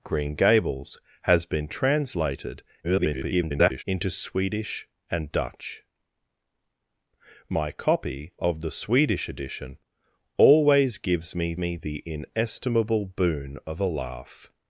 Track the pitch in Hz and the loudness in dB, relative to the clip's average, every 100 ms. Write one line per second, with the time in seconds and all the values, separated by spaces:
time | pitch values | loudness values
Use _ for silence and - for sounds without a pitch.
0 | - 78 73 73 98 113 82 67 69 - | -2 -2 -2 2 6 6 2 -4 -8 -12
1 | _ _ - 87 - 78 76 - 135 147 | _ _ 4 4 4 -2 -2 -2 0 0
2 | 139 87 76 69 - 64 _ _ 85 92 | -2 -2 -2 -2 -8 -10 _ _ -2 2
3 | 85 69 71 87 80 73 - 65 - 92 | 2 0 0 0 0 2 2 2 -4 -2
4 | 95 - - 95 98 104 107 - - _ | 0 -2 -2 -2 -2 -4 -6 -10 -14 _
5 | _ 87 76 82 62 - - - _ _ | _ -6 -2 -2 -4 -8 -14 -14 _ _
6 | _ _ _ _ _ _ _ _ _ _ | _ _ _ _ _ _ _ _ _ _
7 | _ _ - - _ 87 76 - - 170 | _ _ -20 -20 _ -2 -2 -2 0 0
8 | - 69 80 _ 87 80 80 - - 127 | -2 -8 -10 _ -2 -2 -4 -4 0 2
9 | 147 92 - 69 67 - 67 67 _ _ | 2 -2 -4 -8 -8 -8 -12 -14 _ _
10 | _ _ _ - 117 156 147 143 135 113 | _ _ _ 6 8 8 6 4 2 -2
11 | 92 87 82 87 85 85 87 87 80 76 | 0 -2 0 -2 -2 -2 -4 -4 -6 -6
12 | - 76 - - 117 - 127 117 110 110 | -6 -8 -6 -4 -2 -2 0 0 2 0
13 | 95 - 90 76 69 69 - 80 95 76 | -2 0 0 0 -6 -8 -8 -2 -2 0
14 | 64 64 - - - _ | -4 -8 -12 -18 -20 _